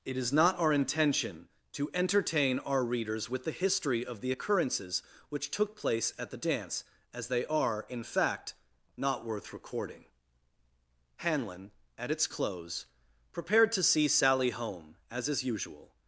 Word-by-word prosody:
It 130 Hz, -1 st, -5 dB
is 130 Hz, 0 st, 0 dB
not 170 Hz, +5 st, +6 dB
our 160 Hz, -3 st, +3 dB
intention 145 Hz, +1 st, +1 dB, 0.3 s
to 145 Hz, -, -3 dB
entertain 180 Hz, -8 st, +3 dB
our 135 Hz, -2 st, 0 dB
readers 115 Hz, -3 st, -2 dB
with 130 Hz, +1 st, -3 dB
the 160 Hz, -, -2 dB
history 175 Hz, -10 st, +1 dB
of 120 Hz, -4 st, -8 dB
the 130 Hz, -, -1 dB
occurrences 130 Hz, -, 0 dB, 0.3 s
which 145 Hz, 0 st, -4 dB
took 210 Hz, 0 st, 0 dB
place 115 Hz, -, 0 dB
at -, -, -7 dB
the -, -, -8 dB
dance, -, -, -2 dB, 0.3 s
as -, -, -6 dB
they 125 Hz, -1 st, 0 dB
are, 115 Hz, -8 st, 0 dB
in 120 Hz, -2 st, -6 dB
fact, -, -, 0 dB, 0.4 s
not 135 Hz, -3 st, -1 dB
worth 110 Hz, -3 st, -6 dB
recording. -, -, -7 dB, 1.1 s
Hanlon, 105 Hz, -, -3 dB, 0.2 s
at -, -, -2 dB
its -, -, +2 dB
close, 85 Hz, -1 st, -4 dB, 0.5 s
prepared 220 Hz, +6 st, +4 dB
to 190 Hz, -4 st, +2 dB
see 155 Hz, -2 st, +6 dB
Sally 130 Hz, -3 st, +5 dB
home, 95 Hz, -9 st, -7 dB, 0.2 s
as 125 Hz, +4 st, -2 dB
is 140 Hz, -3 st, 0 dB
usual. 120 Hz, -5 st, -5 dB
130 Hz, 155 wpm, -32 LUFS, 115-155 Hz, 1.1 s, not